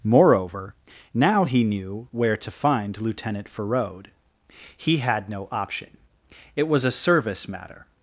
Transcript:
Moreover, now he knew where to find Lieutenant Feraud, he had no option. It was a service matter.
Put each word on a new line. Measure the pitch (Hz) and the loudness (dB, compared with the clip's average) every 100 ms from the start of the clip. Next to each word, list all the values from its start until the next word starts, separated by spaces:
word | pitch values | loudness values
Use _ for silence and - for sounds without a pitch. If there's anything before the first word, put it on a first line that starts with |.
Moreover, | 107 123 175 107 90 98 95 - - - - | 6 6 8 6 2 -10 -14 -18 -20 -20 -6
now | 117 160 208 | 2 2 4
he | 165 127 | 2 2
knew | 113 101 95 101 123 | 2 0 -6 -10 -10
where | 117 117 107 | -2 0 0
to | - | -6
find | - 147 127 101 101 | -2 0 0 -4 -4
Lieutenant | 113 107 113 101 - | -6 -4 -6 -8 -8
Feraud, | - 104 127 101 92 98 _ _ _ _ - - _ | -8 -4 -2 -4 -10 -20 _ _ _ _ -20 -20 _
he | - 160 | 0 0
had | 123 110 98 | 2 0 -2
no | 101 98 | -10 -6
option. | 110 98 - - _ _ _ _ - - | -6 -4 -8 -12 _ _ _ _ -20 -10
It | - 156 | -4 0
was | 147 | 2
a | 127 | 2
service | - - 170 110 95 - | 0 4 2 2 -6 -8
matter. | 98 - - - _ | -10 -12 -20 -20 _